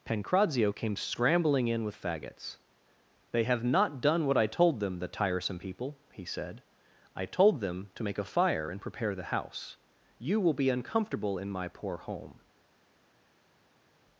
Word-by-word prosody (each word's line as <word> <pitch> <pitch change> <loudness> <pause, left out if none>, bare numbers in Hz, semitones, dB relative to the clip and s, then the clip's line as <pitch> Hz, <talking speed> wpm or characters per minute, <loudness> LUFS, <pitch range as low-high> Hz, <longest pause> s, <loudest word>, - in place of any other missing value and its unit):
Pancrazio 115 - +2
came 110 -2 -2
scrambling 140 - +3
in 115 -1 0
with 105 -1 -6
faggots. 85 -3 -6 0.7
"They 115 -1 +3
have 120 0 +1
not 130 +2 +3
done 155 +3 +3
what 140 -1 +3
I 110 - +5
told 165 +3 +4
them, 95 -3 -2
the 90 +1 -4
tiresome 90 -2 -1
people!" 120 +10 -7
he 95 - -11
said. - - -7 0.5
"I 95 - -2
told 185 - +5
them 95 -1 -5
to 115 - -5
make 100 -1 -4
a - - +1
fire 80 +1 +1
and 95 - -7
prepare 105 -1 -4
the 90 - -8
house. - - -4 0.4
You 180 - +1
will 175 -6 +4
be 135 -2 +2
uncomfortable 125 - -1
in 100 +2 -5
my 95 -2 -4
poor 90 0 -7
home. - - -10
110 Hz, 160 wpm, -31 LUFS, 95-140 Hz, 0.7 s, I